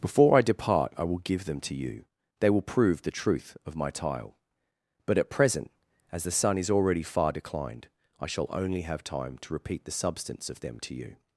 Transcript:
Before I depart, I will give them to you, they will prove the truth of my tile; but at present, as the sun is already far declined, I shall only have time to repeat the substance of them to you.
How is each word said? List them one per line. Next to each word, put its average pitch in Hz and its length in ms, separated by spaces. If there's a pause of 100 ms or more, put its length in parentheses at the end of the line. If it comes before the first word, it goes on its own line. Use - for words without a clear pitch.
Before 143 340
I 131 60
depart, 101 560
I 82 60
will 87 160
give 92 260
them 76 160
to - 140
you, 62 300 (340)
they 104 100
will 104 140
prove 98 400
the - 80
truth - 440 (120)
of 78 80
my 73 160
tile; 64 440 (720)
but 98 140
at - 100
present, 120 400 (420)
as 85 140
the 90 80
sun 101 240
is 92 140
already 95 320
far 80 320
declined, 67 540 (300)
I - 80
shall 80 220
only 92 320
have 80 240
time 65 320
to - 180
repeat - 300
the - 160
substance - 480
of - 140
them 60 200
to - 120
you. 60 240 (180)